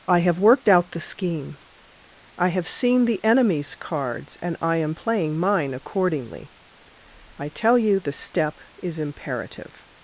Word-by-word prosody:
I 180 -1 +5
have 175 0 +1
worked 225 +6 +5
out 180 -3 +5
the 170 - -6
scheme; 170 -3 -4 0.8
I 180 - +2
have 180 -1 -2
seen 250 0 +3
the 225 -5 -1
enemy's 220 - +2
cards, 135 -7 -5
and 170 -1 -3
I 165 0 +1
am 155 -1 -1
playing 165 -5 -2
mine 170 -7 +1
accordingly. 150 - -3 0.9
I 145 +1 -6
tell 235 +8 +3
you 210 -4 +2
the 145 -6 -5
step 155 -1 -2 0.2
is 170 -3 -6
imperative." 145 - -7
175 Hz, 150 wpm, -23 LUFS, 155-205 Hz, 0.9 s, I